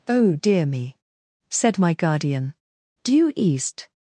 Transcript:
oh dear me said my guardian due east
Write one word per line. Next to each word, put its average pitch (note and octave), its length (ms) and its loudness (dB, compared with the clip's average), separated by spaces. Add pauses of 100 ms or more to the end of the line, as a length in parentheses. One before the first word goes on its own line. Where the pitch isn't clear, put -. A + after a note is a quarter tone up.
oh A#3 280 2
dear F3+ 300 0
me C3 300 -6 (540)
said - 280 0
my F3 160 2
guardian D3 600 -2 (500)
due D4+ 320 2
east D3+ 520 -2 (160)